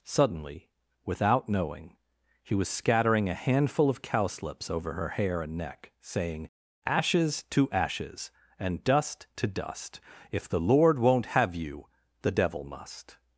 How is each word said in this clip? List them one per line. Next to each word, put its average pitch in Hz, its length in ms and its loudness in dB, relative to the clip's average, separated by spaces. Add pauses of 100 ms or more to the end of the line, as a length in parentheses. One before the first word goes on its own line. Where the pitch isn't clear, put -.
Suddenly, 78 640 -2 (360)
without 104 420 2
knowing, 82 500 -4 (460)
he - 120 -2
was 95 120 0
scattering 113 640 2
a 85 40 -2
handful 139 560 2
of 127 120 -4
cowslips - 680 -4
over 82 240 -4
her 82 160 -4
hair 90 320 -2
and 80 160 -6
neck, - 340 -10 (100)
saying: 82 480 -6 (360)
"Ashes 165 680 0
to 139 200 4
ashes, - 600 -4 (280)
and 90 240 -4
dust - 540 2
to 120 100 -2
dust, - 540 -8 (300)
If - 180 -6
the 85 120 0
Lord 143 380 4
won't 123 280 4
have 104 280 2
you 73 320 -8 (360)
the 87 80 0
devil 82 340 0
must." - 540 -16 (200)